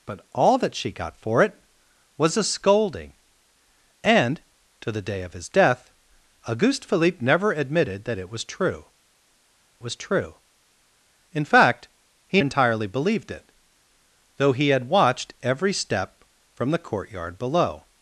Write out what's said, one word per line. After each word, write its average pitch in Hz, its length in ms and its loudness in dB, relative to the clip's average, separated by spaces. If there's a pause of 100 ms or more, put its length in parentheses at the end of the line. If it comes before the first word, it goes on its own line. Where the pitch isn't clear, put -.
But 101 280 -12
all 196 240 2
that 202 180 -4
she - 160 -6
got 85 260 -10
for 113 260 0
it 214 120 0 (600)
was 160 200 2
a 214 60 0
scolding, 180 680 0 (920)
and, 170 380 2 (400)
to 117 100 -4
the 107 100 -4
day 95 200 -6
of 90 120 -10
his 87 160 -14
death, 160 420 2 (560)
Auguste 120 380 0
Philippe 175 360 0
never 170 300 2
admitted 139 540 -2
that 113 120 -4
it 92 120 -10
was 110 140 -10
true 98 440 -6 (920)
was 120 140 -8
true. 104 420 -6 (960)
In 151 140 -4
fact, 185 420 4 (400)
he 190 140 2
entirely 120 480 2
believed 147 440 -4
it, - 220 -16 (840)
though 139 160 2
he 143 160 0
had 127 200 0
watched 147 540 2
every 156 300 -2
step - 520 -6 (300)
from 123 160 -2
the 165 80 0
courtyard 90 600 -8
below. 123 460 -2 (160)